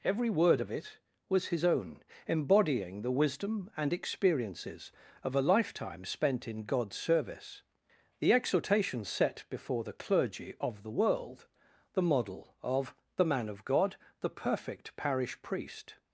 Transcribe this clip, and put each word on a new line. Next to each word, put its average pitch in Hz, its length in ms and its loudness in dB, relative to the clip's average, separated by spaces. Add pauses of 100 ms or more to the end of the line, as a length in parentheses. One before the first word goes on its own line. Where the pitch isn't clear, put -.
Every 214 260 2
word 165 320 6
of 104 100 -2
it - 260 -6 (320)
was 190 180 2
his 160 160 0
own, 151 400 0 (240)
embodying 143 720 2
the 120 100 -2
wisdom 180 680 0
and 147 160 0
experiences 120 960 -2 (320)
of 131 120 -4
a 139 60 4
lifetime 131 640 0
spent 135 420 -2
in 110 160 -6
God's 110 320 -2
service. - 680 -4 (580)
The 165 140 4
exhortation 190 720 0
set - 440 -2
before 123 340 -4
the 107 100 -8
clergy 131 680 0
of 107 240 -4
the 110 80 -8
world 135 560 0 (460)
the 190 80 2
model 123 600 0
of 131 340 0 (200)
"the 180 100 6
man 131 220 0
of 101 160 -8
God" 170 320 2 (260)
the - 80 -2
perfect - 680 -6
parish 131 460 -2
priest. - 540 -8 (180)